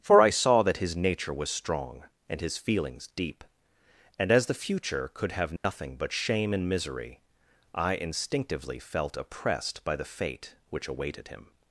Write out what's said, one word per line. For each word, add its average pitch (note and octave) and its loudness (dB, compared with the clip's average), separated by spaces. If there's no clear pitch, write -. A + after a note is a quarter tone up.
For G#3 10
I G#2+ 10
saw A#2 6
that F#2+ 4
his E2+ -2
nature F2 0
was D2 -4
strong C2 -4
and - -8
his E2 -4
feelings D2 -2
deep, E2 -6
and F#2+ 2
as A#2+ 6
the - -2
future C#2+ -4
could G2 -4
have E2 -2
nothing D2 -6
but C#2+ -4
shame G#2+ 0
and F#2 0
misery, C#2+ -4
I F2+ 0
instinctively D#2 -4
felt - -4
oppressed - -4
by D#2 -2
the C#2+ -6
fate - -8
which D2 -8
awaited C#2 -8
him. - -18